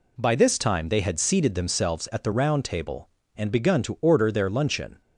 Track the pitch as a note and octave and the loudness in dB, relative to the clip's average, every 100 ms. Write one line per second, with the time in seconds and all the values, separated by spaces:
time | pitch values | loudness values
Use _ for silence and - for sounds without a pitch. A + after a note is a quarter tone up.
0 | _ - A#2 A#2+ B3 - A#2+ F2+ D#2+ G#2+ | _ -2 0 4 4 4 0 0 0 0
1 | F#2+ E2+ - F#3+ C#3 F2+ F2 - F#2 D#2+ | 0 -2 0 2 0 -2 -4 -2 -2 -2
2 | - A2 A2+ G#2+ D3 D3 - F2 D2 C2+ | -6 -6 -2 0 0 0 -2 -6 -6 -10
3 | - _ _ - G#2+ A#2 C#3+ E3 G#2+ - | -12 _ _ -8 -2 0 2 0 -2 0
4 | D#3+ D3 A2 G#2 G2 A2+ D3 - A#1+ - | 2 4 4 2 0 0 -2 -4 -8 -14
5 | _ | _